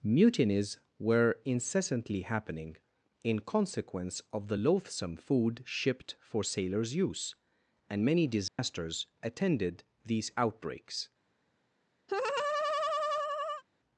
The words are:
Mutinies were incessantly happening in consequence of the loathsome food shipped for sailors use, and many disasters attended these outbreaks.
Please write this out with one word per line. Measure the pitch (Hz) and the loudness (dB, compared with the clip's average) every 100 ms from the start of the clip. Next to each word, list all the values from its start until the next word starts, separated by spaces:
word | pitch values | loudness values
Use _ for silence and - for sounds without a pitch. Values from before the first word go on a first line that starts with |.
Mutinies | 104 127 233 - 110 101 101 - _ _ | 4 6 6 6 4 4 0 -6 _ _
were | 104 117 117 - | 2 6 6 2
incessantly | 139 123 - 190 180 123 - 101 | -2 -2 0 -2 0 -2 -2 -4
happening | 87 110 - 80 80 82 _ _ _ _ | -2 -4 -4 -8 -8 -14 _ _ _ _
in | 117 110 | -2 -2
consequence | - 214 196 - - 92 90 - - | 0 0 0 -2 -6 -6 -6 -8 -8
of | 107 101 | -8 -4
the | |
loathsome | 104 120 190 - - 92 82 | 0 2 2 -2 -8 -6 -8
food | - 135 113 117 | 0 2 2 -2
shipped | - - 139 127 - - | -8 -2 -2 -2 -8 -18
for | _ 113 | _ -2
sailors | 101 - 92 101 113 | -2 -2 0 0 0
use, | 151 180 - - - _ _ _ _ _ | 0 -2 -2 -10 -12 _ _ _ _ _
and | 104 | 0
many | 117 170 151 | 2 4 2
disasters | 110 95 - 123 - 82 82 - _ | 0 -2 -4 -6 -4 -6 -6 -10 _
attended | 117 - 196 135 90 87 _ _ | -10 -2 0 2 0 -2 _ _
these | - 113 - - | -4 -2 -2 0
outbreaks. | 117 - 80 - - - - _ _ _ _ _ _ _ _ _ _ 392 494 554 571 587 605 605 622 605 605 605 587 587 605 587 508 _ _ | -2 -2 -10 -10 -12 -12 -12 _ _ _ _ _ _ _ _ _ _ -4 -2 -2 -2 -2 -2 -2 -2 -2 -2 -2 -2 -4 -6 -8 _ _ _